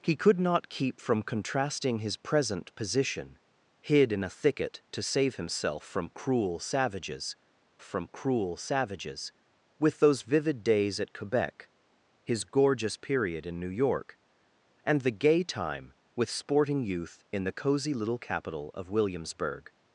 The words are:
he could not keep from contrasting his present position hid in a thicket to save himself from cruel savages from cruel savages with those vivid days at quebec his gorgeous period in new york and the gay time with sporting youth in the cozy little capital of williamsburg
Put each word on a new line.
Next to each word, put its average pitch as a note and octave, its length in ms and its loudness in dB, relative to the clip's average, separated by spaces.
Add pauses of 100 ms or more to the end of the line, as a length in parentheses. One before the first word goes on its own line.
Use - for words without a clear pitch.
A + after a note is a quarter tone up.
he E3 120 2
could F#3+ 240 6
not F3 300 2
keep - 300 -2
from A2 220 2
contrasting B2+ 760 -2
his G#2+ 180 -4
present A2+ 560 -2
position F#2+ 640 -2 (440)
hid C#3+ 300 6
in G2 120 0
a F2+ 80 -4
thicket - 500 0 (120)
to G#2+ 100 -6
save C3+ 320 0
himself E2 480 -4
from E2+ 320 -6
cruel G#2+ 420 0
savages G2 760 -4 (460)
from F2 320 -6
cruel G#2+ 420 -2
savages G2 760 -6 (480)
with D3+ 200 2
those D3 220 6
vivid C#3+ 400 0
days G2+ 380 4
at - 140 -6
quebec G2+ 560 -4 (520)
his A2+ 220 -2
gorgeous C3 540 2
period F2+ 480 -2
in F2 140 -6
new F2+ 100 -4
york G2+ 480 -2 (680)
and D3 180 2
the B2 100 2
gay D3+ 300 4
time D2 520 -6 (220)
with A#2+ 140 0
sporting C#3+ 540 0
youth F2 480 -4
in G2 140 -2
the F#2+ 60 -2
cozy C#3+ 420 0
little A#2 240 -2
capital D#2+ 560 -6
of F2 160 -10
williamsburg F2 800 -2 (240)